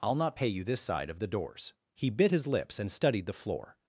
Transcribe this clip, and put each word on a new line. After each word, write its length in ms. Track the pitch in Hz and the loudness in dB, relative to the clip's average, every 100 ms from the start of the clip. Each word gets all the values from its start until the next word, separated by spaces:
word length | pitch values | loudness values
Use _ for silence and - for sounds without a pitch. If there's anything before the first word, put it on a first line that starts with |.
I'll 140 | 104 | 2
not 220 | 139 165 - | 2 0 0
pay 120 | 123 | 0
you 160 | 95 | 0
this 180 | 95 127 | -2 -2
side 280 | - 80 73 | 0 -2 -2
of 120 | 85 | -4
the 80 | 104 | -2
doors." 460 | 98 82 - - _ _ | -2 -4 -8 -14 _ _
He 140 | - 135 | -4 -2
bit 220 | 107 196 | 4 4
his 180 | 175 143 | 4 2
lips 320 | 117 - - | 0 0 -4
and 120 | 101 | -2
studied 360 | - 151 110 90 | 2 2 2 -2
the 60 | |
floor. 440 | - 107 85 50 - | -6 -4 -4 -6 -20